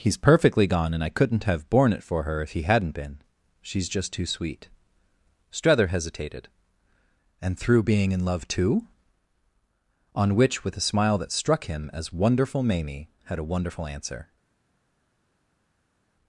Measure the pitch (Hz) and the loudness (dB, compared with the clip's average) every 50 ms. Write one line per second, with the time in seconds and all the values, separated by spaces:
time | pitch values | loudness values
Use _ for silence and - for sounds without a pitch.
0 | - 113 92 - - 143 156 165 - 143 - 110 101 87 92 87 82 82 82 82 | 0 0 -2 4 6 6 6 8 6 4 4 4 2 2 2 0 0 -2 -2 -2
1 | 80 82 - - 139 117 117 107 - 104 87 78 76 _ 110 127 139 120 95 - | -4 -4 0 0 0 0 0 -2 0 -2 -2 -2 -2 _ 2 4 4 4 2 -2
2 | - - 87 82 76 78 78 78 78 - - 87 76 90 113 117 95 80 73 73 | -4 -6 -4 -4 -4 -4 -4 -4 -6 -6 -6 -6 0 2 2 2 2 -2 -6 -8
3 | 73 71 69 69 _ _ _ _ _ _ _ _ _ - - 98 90 - - 101 | -12 -12 -14 -18 _ _ _ _ _ _ _ _ _ -8 -6 -6 -6 -2 -4 -4
4 | 90 - - - 87 - - - 87 80 67 _ - - - _ _ _ _ _ | -4 -4 -6 -6 -6 -6 -6 -6 -6 -8 -8 _ -18 -20 -20 _ _ _ _ _
5 | _ _ _ _ _ _ _ _ _ _ - - - 165 156 120 101 85 95 90 | _ _ _ _ _ _ _ _ _ _ -14 0 4 4 4 4 4 2 0 -2
6 | 82 82 - - 78 71 - 64 - - _ _ _ _ _ _ _ _ _ _ | -4 -6 -8 -8 -10 -8 -8 -12 -16 -16 _ _ _ _ _ _ _ _ _ _
7 | _ _ _ _ _ _ _ _ - 92 92 - - - 120 117 101 110 107 101 | _ _ _ _ _ _ _ _ -4 -4 -4 -4 2 4 4 4 4 4 2 2
8 | 98 95 95 92 90 90 90 85 - _ - - 90 98 151 226 - _ _ _ | 2 2 0 0 0 -2 -2 -4 -6 _ -2 0 2 2 2 0 -2 _ _ _
9 | _ _ _ _ _ _ _ _ _ _ _ _ _ _ _ _ _ _ _ _ | _ _ _ _ _ _ _ _ _ _ _ _ _ _ _ _ _ _ _ _
10 | _ _ _ 117 101 101 98 104 127 127 - - - 98 - 95 - - - 104 | _ _ _ 0 2 2 4 4 4 4 2 -4 -6 -8 -6 -4 -6 -2 0 2
11 | 107 107 107 92 76 - - - - - 151 - - - 80 76 76 69 - 76 | 2 2 2 0 -2 -4 -6 -4 0 0 0 0 -2 -8 -8 -8 -8 -8 -10 -10
12 | 82 - - 85 95 113 127 123 135 - - 139 127 117 95 85 78 73 69 69 | -10 -8 -2 0 2 2 4 2 0 -2 -2 -2 0 0 0 0 -2 -4 -8 -10
13 | 78 _ _ _ _ - 92 80 78 78 90 90 87 87 - - 80 73 71 71 | -12 _ _ _ _ -8 -6 -6 -4 -2 -2 -2 -2 -4 -6 -6 -8 -8 -8 -10
14 | - - 64 60 - _ _ _ _ _ _ _ _ _ _ _ _ _ _ _ | -10 -10 -12 -12 -14 _ _ _ _ _ _ _ _ _ _ _ _ _ _ _
15 | _ _ _ _ _ _ _ _ _ _ _ _ _ _ _ _ _ _ _ _ | _ _ _ _ _ _ _ _ _ _ _ _ _ _ _ _ _ _ _ _
16 | _ _ _ _ _ | _ _ _ _ _